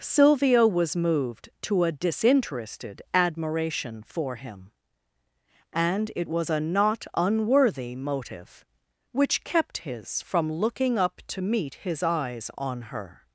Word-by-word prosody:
Sylvia 280 -5 +6
was 175 -7 +2
moved 155 -9 -1
to 195 -4 +1
a 170 - +2
disinterested 160 - 0
admiration 160 -8 0
for 130 +2 -5
him; 105 -6 -13 1.0
and 185 +6 0
it 175 - -3
was 165 0 -2
a 155 -2 0
not 200 +7 +1
unworthy 215 - +2
motive 135 -9 -7 0.5
which 280 +2 +2
kept 330 -2 0
his 120 -8 -6
from 160 -4 -1
looking 235 +7 0
up 180 -1 0
to 190 - -5
meet 185 - -2
his 175 -4 -4
eyes 140 -9 -2
on 130 -3 -5
her. 105 -5 -10
165 Hz, 125 wpm, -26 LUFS, 135-210 Hz, 1.0 s, Sylvia